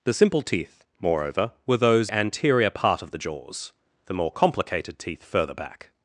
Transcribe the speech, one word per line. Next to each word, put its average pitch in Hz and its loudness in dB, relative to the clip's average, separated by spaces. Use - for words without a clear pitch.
The 120 0
simple 180 4
teeth, - -4
moreover, 82 0
were 127 2
those 113 4
anterior 107 2
part 95 0
of - -14
the 85 -10
jaws, 73 -10
the 95 -8
more 87 -2
complicated 92 -2
teeth - -10
further 78 -2
back. - -14